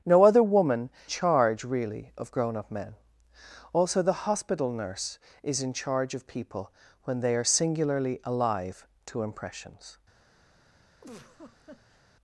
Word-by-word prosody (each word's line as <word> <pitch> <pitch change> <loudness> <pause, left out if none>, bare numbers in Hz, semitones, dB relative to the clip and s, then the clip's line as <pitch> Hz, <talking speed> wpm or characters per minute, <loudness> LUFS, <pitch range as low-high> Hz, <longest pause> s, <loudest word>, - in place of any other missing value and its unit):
No 175 +2 +8
other 215 +4 +10
woman 175 - +3 0.2
charge 120 -11 +2
really 120 -4 -5
of 120 - -11
grown 120 -5 -2
up 105 -1 -9
men. 105 +1 -9 0.8
Also 180 +2 +3
the 190 +2 0
hospital 190 -10 -1
nurse 105 -5 -6 0.2
is 135 -2 -1
in 130 -1 -5
charge 130 -1 -3
of 130 -1 -9
people 120 -2 -10 0.3
when 125 -2 -4
they 120 -1 +1
are 120 - -1
singularly 145 -5 +2
alive 110 -7 -3 0.2
to 115 - -6
impressions. 110 0 -11
130 Hz, 125 wpm, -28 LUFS, 115-165 Hz, 0.8 s, other